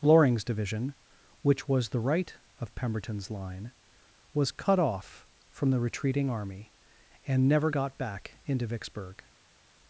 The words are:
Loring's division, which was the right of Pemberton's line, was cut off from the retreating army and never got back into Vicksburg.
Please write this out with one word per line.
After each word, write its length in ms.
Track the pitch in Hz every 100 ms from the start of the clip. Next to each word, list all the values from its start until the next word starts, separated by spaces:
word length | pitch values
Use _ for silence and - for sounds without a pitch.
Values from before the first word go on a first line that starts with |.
Loring's 400 | 147 160 143 120
division, 520 | - 107 101 107 131 - _ _ _ _
which 260 | 143 139 -
was 200 | 131 120
the 100 | 123
right 340 | 117 170 180 - _ _
of 140 | 113
Pemberton's 560 | - 123 110 - 104 95
line, 420 | 104 95 92 113 _ _ _ _ _ _
was 180 | 147 139
cut 280 | - - 190
off 480 | 143 95 - - - _ _
from 220 | - 139
the 80 | 131
retreating 500 | 120 - 135 135 135
army 420 | 113 98 95 110 _ _ _ _ - -
and 220 | 131 131
never 200 | 151 156
got 300 | 143 135 -
back 380 | 120 98 - -
into 220 | - 131 117
Vicksburg. 580 | 113 - - 92 95 _ _ _ _ _ _